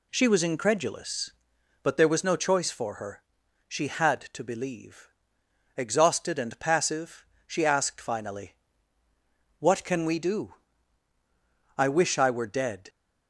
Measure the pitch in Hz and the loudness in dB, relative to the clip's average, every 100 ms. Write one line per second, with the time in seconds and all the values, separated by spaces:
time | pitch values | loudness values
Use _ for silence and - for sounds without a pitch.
0 | _ - 254 196 165 156 196 214 123 - | _ 0 4 4 2 0 0 0 -4 -8
1 | - - - _ _ _ _ _ - - | -10 -10 -10 _ _ _ _ _ -2 4
2 | 160 156 190 170 - 185 165 - 110 98 | 4 4 0 0 2 2 0 -6 -8 -6
3 | 101 - _ _ _ _ _ - 143 - | -10 -12 _ _ _ _ _ -6 -6 2
4 | 160 123 - - 117 117 135 110 101 - | 2 2 -6 -12 -8 -6 -6 -8 -16 -20
5 | - _ _ _ _ _ _ - 120 123 | -20 _ _ _ _ _ _ -8 -2 4
6 | 165 156 - 147 117 - 160 160 - 156 | 4 4 -4 -4 -6 -6 0 0 0 -4
7 | 165 - _ _ _ - 151 156 - - | -8 -16 _ _ _ 0 2 2 0 -6
8 | - 113 107 101 98 _ _ _ _ _ | -6 -6 -6 -10 -14 _ _ _ _ _
9 | _ _ _ _ _ _ 156 190 - 180 | _ _ _ _ _ _ 2 2 0 -2
10 | 160 165 170 208 104 - _ _ _ _ | 0 -2 -2 -2 -6 -14 _ _ _ _
11 | _ _ _ _ _ _ _ - 139 147 | _ _ _ _ _ _ _ 0 2 2
12 | 175 - 131 120 113 131 131 95 - _ | 2 2 2 2 -4 -4 -4 -6 -16 _
13 | _ _ | _ _